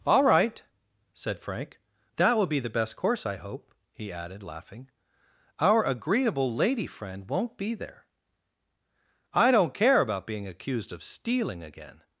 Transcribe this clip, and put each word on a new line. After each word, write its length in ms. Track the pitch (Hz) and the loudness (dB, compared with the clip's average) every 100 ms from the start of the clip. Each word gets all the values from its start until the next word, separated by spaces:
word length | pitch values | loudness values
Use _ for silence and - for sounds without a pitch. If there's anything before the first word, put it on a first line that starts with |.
"All 180 | - 214 | 4 4
right," 400 | 285 160 220 - _ _ _ _ _ | 6 4 4 -2 _ _ _ _ _
said 260 | - 113 98 | -8 -6 -6
Frank. 400 | - 98 151 - _ _ _ | -6 -6 -8 -12 _ _ _
"That 200 | - 190 | 0 2
will 120 | 226 175 | 2 2
be 120 | 143 | 0
the 100 | 117 | 0
best 260 | 113 110 | -2 -2
course. 300 | - 196 233 | -2 -2 -2
I 100 | 107 | -4
hope," 380 | 98 98 127 _ _ _ | -6 -8 -10 _ _ _
he 200 | - 107 | -10 -8
added, 300 | 87 87 98 | -8 -8 -10
laughing, 480 | 92 80 - 107 131 _ _ _ _ _ _ - | -12 -12 -14 -16 -18 _ _ _ _ _ _ -2
"our 240 | 165 226 | 2 2
agreeable 720 | - 123 - 226 254 139 131 | 2 -2 -2 0 0 0 -2
lady 340 | 117 190 254 135 | 2 0 0 -6
friend 420 | - 98 95 95 | -8 -8 -8 -4
won't 280 | 147 233 - | -4 -4 -6
be 160 | 202 | -6
there. 340 | 226 76 - _ _ _ _ _ _ _ _ _ _ _ _ _ | -6 -8 -12 _ _ _ _ _ _ _ _ _ _ _ _ _
I 180 | - 240 | 4 6
don't 220 | 240 165 | 6 4
care 280 | - 233 254 | 2 4 4
about 260 | 120 98 - | 2 -2 -4
being 200 | 107 98 | -6 -6
accused 440 | 85 - 123 101 | -8 -4 -4 -4
of 120 | 85 | -10
stealing 600 | - - 233 254 175 87 | -10 -8 -2 0 0 -4
again." 400 | 80 78 73 76 _ _ | -10 -14 -18 -18 _ _